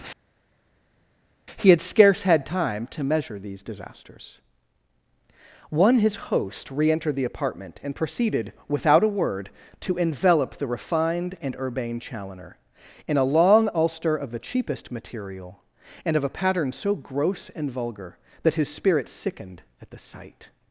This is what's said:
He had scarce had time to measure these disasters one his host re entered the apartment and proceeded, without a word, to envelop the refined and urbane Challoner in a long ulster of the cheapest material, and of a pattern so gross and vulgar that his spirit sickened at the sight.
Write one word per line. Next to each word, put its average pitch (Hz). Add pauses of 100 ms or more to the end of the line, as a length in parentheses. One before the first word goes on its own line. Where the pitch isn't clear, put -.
(1600)
He 196
had 170
scarce 202
had 160
time 123
to 151
measure 143
these 98
disasters - (1300)
one 208
his 208
host -
re 156
entered 156
the 131
apartment 104
and 143
proceeded, 151 (160)
without 151
a 220
word, 120 (320)
to 185
envelop 165
the 139
refined 165
and 135
urbane 120
Challoner 98 (500)
in 147
a 135
long 185
ulster 160
of 131
the 117
cheapest -
material, 95 (420)
and 156
of 139
a 135
pattern 180
so 202
gross 143
and 147
vulgar 117 (260)
that 160
his 151
spirit 170
sickened - (160)
at -
the 104
sight. - (200)